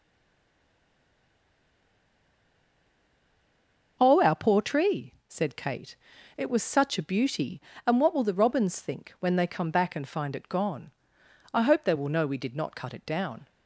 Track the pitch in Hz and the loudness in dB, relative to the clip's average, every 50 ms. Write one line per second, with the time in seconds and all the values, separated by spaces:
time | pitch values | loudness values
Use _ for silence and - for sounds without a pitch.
0 | _ _ _ _ _ _ _ _ _ _ _ _ _ _ _ _ _ _ _ _ | _ _ _ _ _ _ _ _ _ _ _ _ _ _ _ _ _ _ _ _
1 | _ _ _ _ _ _ _ _ _ _ _ _ _ _ _ _ _ _ _ _ | _ _ _ _ _ _ _ _ _ _ _ _ _ _ _ _ _ _ _ _
2 | _ _ _ _ _ _ _ _ _ _ _ _ _ _ _ _ _ _ _ _ | _ _ _ _ _ _ _ _ _ _ _ _ _ _ _ _ _ _ _ _
3 | _ _ _ _ _ _ _ _ _ _ _ _ _ _ _ _ _ _ _ _ | _ _ _ _ _ _ _ _ _ _ _ _ _ _ _ _ _ _ _ _
4 | 254 254 277 370 349 160 160 - - 226 196 202 208 - - 285 349 415 381 135 | 6 6 8 8 6 4 2 4 2 4 4 4 2 2 0 2 2 2 0 -2
5 | - 131 _ _ _ _ - - 165 143 - - - 143 123 - - - - _ | -6 -12 _ _ _ _ -4 -4 -4 -4 -4 -6 -6 -6 -6 -6 -10 -16 -20 _
6 | _ - - - - - _ - 269 269 254 220 - - - 285 277 - - - | _ -20 -20 -20 -20 -20 _ -8 -4 -2 -2 -2 -2 2 2 2 2 2 -2 -8
7 | 156 - 185 202 254 269 - - 143 117 - 143 _ - - - _ 247 240 247 | -4 -2 0 0 0 0 -2 -4 -6 -6 -6 -14 _ -20 -20 -4 _ 2 2 4
8 | 285 339 339 285 240 208 180 185 208 240 247 269 208 180 - - - - 131 - | 4 2 2 2 -2 0 2 2 2 2 2 0 0 0 -2 -6 -8 -8 -10 -10
9 | - - - _ - 180 180 180 175 175 - - 175 160 156 175 180 175 - 160 | -12 -20 -12 _ -2 0 2 2 0 -2 -2 -6 -6 0 0 0 0 0 -4 -10
10 | 139 - - 160 147 139 135 135 - _ - 180 202 208 156 117 - 156 _ _ | -10 -6 -6 -6 -6 -4 -6 -10 -10 _ -4 -4 -2 -4 -6 -8 -14 -18 _ _
11 | _ _ _ _ _ _ _ _ _ - - 233 226 254 302 339 - 196 165 143 | _ _ _ _ _ _ _ _ _ -4 -2 0 4 4 2 4 4 0 0 0
12 | 139 143 151 165 156 135 139 131 - 123 120 147 151 - - - - 123 - - | -2 -2 0 0 0 -2 -2 -4 -6 -8 -6 -6 -8 -8 -8 -10 -12 -10 -12 -12
13 | _ - 156 175 196 151 117 117 131 _ _ _ _ | _ -6 -6 -6 -6 -6 -10 -14 -18 _ _ _ _